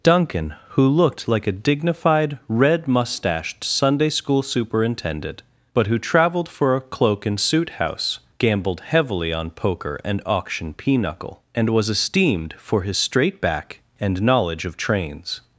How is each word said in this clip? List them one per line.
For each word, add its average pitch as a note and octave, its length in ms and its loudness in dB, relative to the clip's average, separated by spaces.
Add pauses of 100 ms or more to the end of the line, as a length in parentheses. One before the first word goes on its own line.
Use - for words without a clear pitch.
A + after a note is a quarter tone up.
Duncan, D3 520 2 (140)
who C3+ 180 4
looked D3 400 2
like A2 180 0
a G#2 60 0
dignified D3+ 960 0
red C#3 400 2
mustached A#2 760 -2
Sunday C#3+ 460 2
school C#3 320 0
superintendent, A2 1000 -4 (320)
but A#2 100 4
who A2+ 140 0
traveled E3+ 500 2
for C3 260 0
a C3 60 -4
cloak G#2+ 460 0
and G#2 120 -2
suit E3 320 0
house, - 460 -4 (220)
gambled G2 420 0
heavily A2 500 0
on E2 200 -4
poker F2 520 -4
and G2+ 220 -4
auction F2 480 -4
pinochle, - 680 -2 (100)
and A2+ 160 0
was A2 180 2
esteemed G#2 720 0
for - 240 -2
his F#2+ 160 -4
straight - 460 0
back D#2 400 -4 (180)
and F#2+ 220 0
knowledge G#2 420 2
of E2+ 140 -6
trains. D#2+ 640 -4 (160)